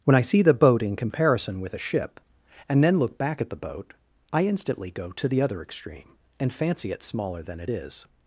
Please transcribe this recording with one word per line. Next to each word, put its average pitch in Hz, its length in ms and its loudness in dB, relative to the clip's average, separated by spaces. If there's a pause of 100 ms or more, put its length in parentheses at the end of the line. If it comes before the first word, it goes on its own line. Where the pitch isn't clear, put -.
When 135 120 6
I 127 60 6
see 202 200 4
the 165 140 6
boat 120 260 6
in 101 140 -2
comparison 120 680 -2
with 92 140 -8
a - 100 -10
ship, - 380 -4 (480)
and 139 120 6
then 175 180 4
look - 180 -2
back 147 240 -4
at - 80 -4
the 82 80 -8
boat, - 380 -12 (360)
I 165 140 2
instantly 143 440 -4
go 90 220 -8
to - 160 -4
the 131 140 2
other 104 200 -2
extreme, - 540 -14 (240)
and 127 140 -2
fancy 156 400 -4
it - 100 -8
smaller 92 380 -6
than 82 180 -10
it 87 100 -8
is. 85 380 -8 (200)